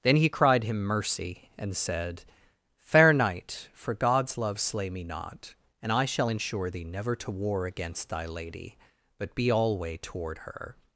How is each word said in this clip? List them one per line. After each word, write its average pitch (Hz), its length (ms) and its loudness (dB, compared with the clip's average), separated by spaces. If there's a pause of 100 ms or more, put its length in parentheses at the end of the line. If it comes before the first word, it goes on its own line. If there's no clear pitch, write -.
Then 135 120 6
he 156 140 6
cried 131 340 4
him 107 180 -2
mercy 98 760 -2
and 98 180 -4
said: 87 480 -4 (520)
Fair 160 360 8
knight, 107 600 0
for - 200 -6
God's 127 440 2
love 107 220 -2
slay 98 300 -2
me 92 140 -6
not, 85 520 -10 (280)
and 113 80 -2
I 123 140 2
shall 123 260 0
ensure 104 400 -2
thee 87 160 -6
never 104 320 -4
to - 140 -8
war 98 340 -2
against 87 460 -6
thy 82 160 -4
lady, 82 500 -10 (420)
but 101 160 -8
be 123 160 2
alway 101 460 0
toward 82 420 -8
her. - 380 -12 (180)